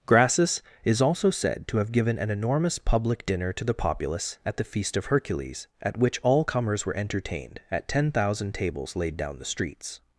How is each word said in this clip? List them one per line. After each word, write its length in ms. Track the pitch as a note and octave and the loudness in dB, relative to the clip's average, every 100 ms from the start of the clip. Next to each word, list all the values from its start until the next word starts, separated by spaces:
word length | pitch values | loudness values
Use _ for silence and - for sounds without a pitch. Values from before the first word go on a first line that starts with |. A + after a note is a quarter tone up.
| - | 8
Grassus 560 | A#2 B2+ - E3+ - - _ | 6 8 4 2 0 -8 _
is 160 | - A2+ | 0 4
also 300 | C3+ F3 G3 | 2 4 0
said 380 | - F2+ - - | 2 -2 -2 -2
to 100 | A2+ | -2
have 140 | G#2+ | 2
given 260 | A#2 A2+ A#2 | 0 0 -2
an 140 | G#2+ | -2
enormous 480 | G#2 A2+ C#3+ E3+ - | -2 0 0 0 0
public 440 | - A#2 A2+ A#2+ | 2 4 2 -2
dinner 280 | - F#2 F2+ | -2 0 -2
to 100 | - | -2
the 120 | A#2 | -2
populace 640 | A2+ E2+ D2 C#2+ E2 - - | 0 -2 -2 -4 -4 -6 -6
at 120 | G2+ - | -6 -4
the 60 | |
feast 340 | A2 G#2+ G2+ G2 | -4 -4 -2 -4
of 80 | |
Hercules, 640 | - C#3 - D#2+ C2+ - - _ | 0 0 0 -6 -6 -12 -16 _
at 180 | - - | -6 0
which 220 | B2 - | 0 2
all 200 | B2+ C#3+ | 2 4
comers 440 | D#3+ B2+ A2+ G#2 F#2+ | 2 -2 0 -2 -2
were 100 | F2+ | -4
entertained 640 | G#2 G2+ - D#2+ B1 - _ | -2 -4 -4 -8 -8 -16 _
at 180 | F2 - | -4 0
ten 240 | C#3 D3+ | 0 2
thousand 420 | C3 G2+ G#2 G#2 | 2 0 0 -4
tables 420 | - F#2 C#2+ C2 F#2 | -2 -2 -2 -6 -2
laid 220 | E2 D2+ | -2 -2
down 220 | D2 C2+ | -6 -6
the 60 | C2 | -10
streets. 540 | - F2 - - - _ | -4 -4 -6 -14 -14 _